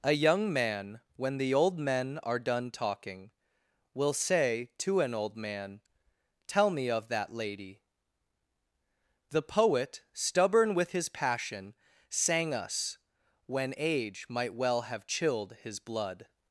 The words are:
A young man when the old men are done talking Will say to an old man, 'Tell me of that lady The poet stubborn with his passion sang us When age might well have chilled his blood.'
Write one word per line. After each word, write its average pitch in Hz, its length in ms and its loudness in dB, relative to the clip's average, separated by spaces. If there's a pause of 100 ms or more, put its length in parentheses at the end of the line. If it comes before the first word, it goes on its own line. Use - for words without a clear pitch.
A 151 100 4
young 165 380 4
man 110 500 0 (140)
when 135 220 -2
the 131 160 2
old 170 240 4
men 135 460 -2
are 120 160 -2
done 123 320 -2
talking 98 580 -6 (640)
Will 143 200 0
say 123 680 0
to 190 220 2
an 127 120 0
old 107 240 -2
man, 101 440 -8 (680)
'Tell 202 240 4
me 135 180 -2
of 113 200 -2
that 110 240 -4
lady 101 500 -8 (1500)
The 151 100 2
poet 151 600 2 (100)
stubborn 208 640 4
with 175 160 2
his 175 180 -4
passion 110 640 -4 (380)
sang 165 420 0
us - 460 -6 (480)
When 131 280 -2
age 135 540 -2
might 120 240 -2
well 120 300 0
have 113 240 -8
chilled 113 560 -2
his 107 160 -10
blood.' 104 480 -6 (240)